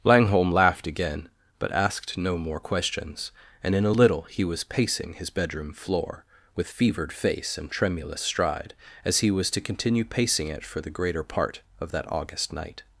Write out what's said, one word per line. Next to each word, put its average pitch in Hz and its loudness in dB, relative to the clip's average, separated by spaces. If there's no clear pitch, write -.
Langholm 104 6
laughed 90 4
again, 80 -4
but - -2
asked - -2
no 90 0
more 80 -4
questions, - -4
and 95 2
in 101 4
a 104 4
little 107 6
he - -2
was 85 -2
pacing - -2
his - -10
bedroom 78 -4
floor, - -4
with - -4
fevered 87 0
face - -2
and 76 -8
tremulous 82 -2
stride, - -2
as 90 2
he 107 4
was 95 2
to 101 -2
continue 117 0
pacing 120 0
it 76 -8
for - -6
the 80 -10
greater 85 -2
part - -2
of 80 -6
that 80 -4
August - -4
night. 78 -8